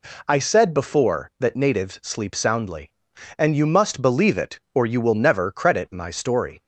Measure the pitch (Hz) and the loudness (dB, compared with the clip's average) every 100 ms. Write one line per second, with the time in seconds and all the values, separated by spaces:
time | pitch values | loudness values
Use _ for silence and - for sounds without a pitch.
0 | - - - 147 - 214 220 151 - 151 | -20 -12 -2 -2 2 2 4 0 0 2
1 | 113 78 - _ 131 127 139 104 95 - | 2 0 -6 _ -4 0 0 0 -4 -10
2 | - - 101 - 117 113 104 80 71 _ | -12 -8 -6 -2 -2 -2 -4 -10 -16 _
3 | _ - - - 156 147 151 180 208 - | _ -20 -20 -2 0 2 2 2 2 0
4 | 131 127 208 95 71 - _ 139 117 120 | 0 4 2 0 -6 -10 _ -2 0 2
5 | 117 107 139 98 90 - 175 113 - 90 | 2 4 2 2 -2 0 0 0 -4 -10
6 | 85 - 131 123 80 - | -10 -8 -2 -2 -4 -10